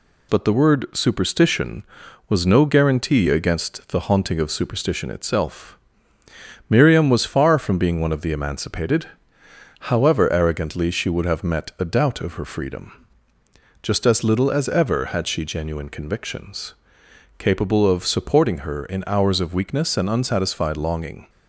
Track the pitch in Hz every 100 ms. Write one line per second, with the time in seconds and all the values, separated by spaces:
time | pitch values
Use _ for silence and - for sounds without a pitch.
0 | _ _ _ 104 - 107 156 139 - -
1 | 127 104 92 - - - 62 57 - -
2 | - - _ 98 87 110 151 143 143 127
3 | - 135 85 78 87 82 - - - 90
4 | - 98 92 82 76 - - - - 85
5 | 64 53 - 113 82 - - - _ _
6 | _ _ _ - - - _ 110 151 160
7 | 147 120 - 139 156 156 - 92 87 85
8 | 80 76 80 73 71 71 - - 82 160
9 | - - _ _ - - - _ - 120
10 | 139 139 87 87 85 80 80 87 85 -
11 | 98 85 85 82 87 80 - - 85 117
12 | 143 - 85 - 73 - 69 50 50 -
13 | _ _ _ _ _ _ _ _ - 104
14 | 127 110 110 110 135 143 135 170 139 71
15 | 65 87 82 - 78 85 78 76 71 -
16 | 76 110 - - - - - - _ _
17 | _ - _ _ 107 95 98 107 101 90
18 | - - - 147 131 82 78 73 69 95
19 | 92 101 98 95 87 90 98 135 160 -
20 | 95 113 127 101 92 - 80 76 78 82
21 | 80 - - _